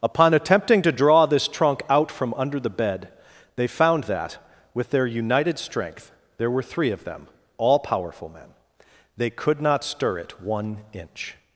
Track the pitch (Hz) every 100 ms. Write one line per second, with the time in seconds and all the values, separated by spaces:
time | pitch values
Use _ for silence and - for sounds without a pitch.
0 | 233 - 165 160 - 196 208 214 165 127
1 | 143 160 156 143 - - 156 135 - 143
2 | 156 - 123 117 135 143 120 98 110 95
3 | 92 - - - _ - 123 - 165 165
4 | 113 92 82 - _ _ _ 120 120 135
5 | 127 117 113 131 160 160 - 123 87 -
6 | - _ _ - 117 127 123 - 143 98
7 | - 76 73 _ _ - 113 143 - 104
8 | 87 - 80 82 - _ _ _ _ _
9 | _ - 117 - - 147 151 143 - -
10 | 123 90 85 - 92 107 107 107 104 95
11 | 80 - - - _